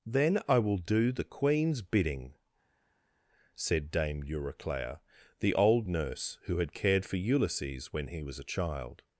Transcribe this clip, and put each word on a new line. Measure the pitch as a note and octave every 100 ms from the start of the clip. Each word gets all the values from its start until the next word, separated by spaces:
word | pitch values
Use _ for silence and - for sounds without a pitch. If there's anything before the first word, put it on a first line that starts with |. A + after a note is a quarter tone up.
Then | - B2+ D#3 G3+ -
I | B2+
will | G#2 G2+
do | F2 A2 A#2+
the | B2+
queen's | - - C#3+ D3+ D#3+ C3+
bidding," | G2 G#2+ D#2 C2+ B1+ - _ _ _ _ _ _ _ _ _ _ _
said | - - D#2+ D2+
Dame | E2 D#2 D2
Eurycleia, | C#2+ D2+ C#2+ - - C2+ B1 C#2 _ - - _
the | G#2
old | - G#2 A#2+ G2+
nurse | E2+ C#2+ B1+ - -
who | - F2
had | E2
cared | - G2+ F#2+ -
for | F#2
Ulysses | G2+ C#3 F#2+ - C#2 C2+ -
when | D#2 C#2
he | E2+
was | D2 C2+
a |
child. | - - E2+ C#2+ A#1+ - _